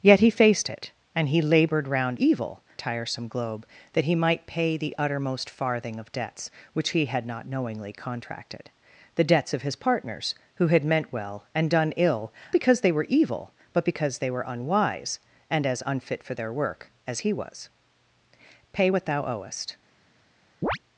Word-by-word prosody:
Yet 200 -1 +11
he 230 +2 +9
faced 215 -3 +6
it, - - -10 0.2
and 160 -3 +2
he 165 +4 +4
labored 155 -1 +4
round 130 -2 0
evil 310 +3 +2
tiresome 115 0 -4
globe 115 -2 -5 0.3
that - - +3
he 170 +4 +2
might 165 0 +2
pay 165 -1 0
the 155 -1 -4
uttermost 140 -3 -2
farthing 120 -3 -4
of 110 - -15
debts - - -6 0.2
which 155 - 0
he 165 -4 +2
had 125 -2 -3
not 115 -1 -8
knowingly 110 -6 -6
contracted, 120 +1 -10 0.5
the 165 - +5
debts 155 -3 +4
of 135 - -1
his 140 -2 -3
partners 250 - -1 0.2
who 175 -4 +3
had 165 -2 +5
meant 160 0 +1
well 105 -4 -7
and 160 0 +2
done 160 -2 +3
ill, 150 -11 +1 0.2
because 255 -9 +5
they 185 -3 +5
were 155 0 0
evil, 300 +5 +2 0.2
but 175 -2 +2
because 150 -6 -1
they 130 - -2
were 125 0 -3
unwise, 130 +12 0 0.3
and 155 -3 +1
as 130 -1 -1
unfit 135 -1 -4
for 130 - -7
their 115 -1 -6
work 145 +1 -4 0.2
as 125 -2 -4
he 210 - +1
was. - - -8 1.0
"Pay 190 -2 +4
what 185 -1 +1
thou 145 -2 -1
owest." 110 -7 -6
145 Hz, 170 wpm, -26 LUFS, 125-165 Hz, 1.0 s, Yet